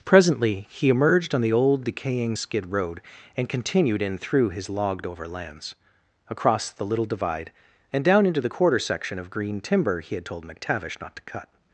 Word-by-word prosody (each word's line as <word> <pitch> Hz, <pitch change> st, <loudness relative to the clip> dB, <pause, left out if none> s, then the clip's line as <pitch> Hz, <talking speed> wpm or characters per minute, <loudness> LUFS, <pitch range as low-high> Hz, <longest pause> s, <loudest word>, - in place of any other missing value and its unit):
Presently 120 Hz, -, +6 dB
he 140 Hz, -, +1 dB
emerged 160 Hz, +6 st, +4 dB
on 130 Hz, -, +2 dB
the 110 Hz, -1 st, +1 dB
old, 135 Hz, +3 st, +4 dB
decaying 120 Hz, -2 st, -3 dB
skid 100 Hz, -4 st, -4 dB
road 90 Hz, -4 st, -3 dB, 0.3 s
and 125 Hz, -1 st, -3 dB
continued 125 Hz, -, +1 dB
in 95 Hz, -2 st, -2 dB
through 125 Hz, -, +2 dB
his 95 Hz, +2 st, -9 dB
logged 100 Hz, -2 st, -3 dB
over 85 Hz, -2 st, -8 dB
lands, 85 Hz, -3 st, -10 dB, 0.5 s
across -, -, +1 dB
the 105 Hz, -, -8 dB
little 115 Hz, +2 st, -1 dB
divide 80 Hz, -7 st, -4 dB, 0.4 s
and 135 Hz, 0 st, -1 dB
down 200 Hz, +2 st, +7 dB
into 160 Hz, -6 st, +1 dB
the 120 Hz, -, -2 dB
quarter 180 Hz, +6 st, +3 dB
section 100 Hz, -, -4 dB
of 90 Hz, 0 st, -10 dB
green 105 Hz, -1 st, -5 dB
timber 175 Hz, -, +1 dB
he 80 Hz, -, -8 dB
had -, -, -9 dB
told 85 Hz, -1 st, -10 dB
McTavish 80 Hz, -1 st, -5 dB
not -, -, -13 dB
to -, -, -13 dB
cut. -, -, -11 dB
110 Hz, 190 wpm, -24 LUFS, 95-135 Hz, 0.5 s, down